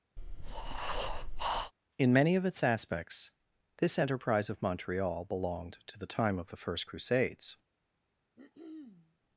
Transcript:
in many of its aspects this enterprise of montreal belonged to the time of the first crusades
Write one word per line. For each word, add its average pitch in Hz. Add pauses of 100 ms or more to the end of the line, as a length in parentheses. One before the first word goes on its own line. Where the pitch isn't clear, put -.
(2000)
in 127
many 147
of 185
its 185
aspects - (500)
this 170
enterprise 127
of 104
montreal 90
belonged 87
to -
the 95
time 104
of 85
the -
first -
crusades - (1800)